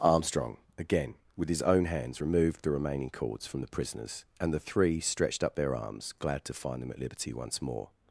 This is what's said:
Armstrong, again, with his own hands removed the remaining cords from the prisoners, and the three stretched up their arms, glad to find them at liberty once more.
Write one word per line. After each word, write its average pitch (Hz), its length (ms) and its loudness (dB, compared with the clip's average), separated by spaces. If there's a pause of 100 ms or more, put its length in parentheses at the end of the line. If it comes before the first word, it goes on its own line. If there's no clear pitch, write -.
Armstrong, 80 560 4 (220)
again, 78 340 0 (240)
with 82 100 -2
his 80 140 0
own 92 240 6
hands 73 380 -4
removed 82 420 4
the 80 60 2
remaining 71 400 0
cords - 360 -6
from 67 160 -6
the 64 80 -4
prisoners, - 580 -8 (140)
and 82 140 0
the 78 60 0
three 85 400 2
stretched - 440 0
up - 120 -2
their 69 200 0
arms, 53 380 -8
glad 71 320 -4
to 65 80 -8
find 64 300 -6
them 62 80 -8
at 62 80 -10
liberty - 340 -6
once 60 300 -8
more. 57 260 -6 (220)